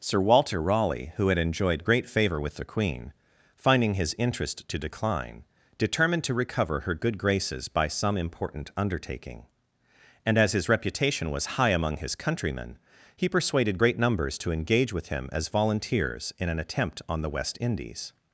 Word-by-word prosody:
Sir 100 - +1
Walter 115 - +5
Raleigh, 90 - 0
who 100 - +2
had 95 -1 +4
enjoyed 85 0 0
great 120 +5 +3
favor 105 -9 +2
with 75 0 -5
the - - -7
queen, 80 - -3 0.5
finding 120 -6 +4
his 85 -5 -1
interest 120 +1 -2
to - - -3
decline, 75 - -4 0.3
determined 160 +8 +2
to 130 - 0
recover 125 +1 -1
her 90 - -2
good 115 +6 -1
graces 95 -9 0
by - - +1
some 100 -1 0
important 80 -4 -6
undertaking; 85 -10 -5 0.8
and 110 0 +3
as 110 -3 +6
his 100 0 -1
reputation 125 - +1
was 70 0 -3
high - - +5
among 80 -4 0
his - - -4
countrymen, - - -4 0.4
he 180 - 0
persuaded 140 - +2
great 115 +3 +4
numbers 115 - +1
to 85 - -4
engage 115 +10 +2
with 85 -4 -6
him 70 -3 -5
as 80 +4 -2
volunteers 105 +3 -1
in 90 - -2
an 80 -1 -2
attempt 80 - -3
on 80 -1 -3
the 75 - -3
West 75 - -4
Indies. 120 -4 -4
100 Hz, 170 wpm, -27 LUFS, 80-115 Hz, 0.8 s, as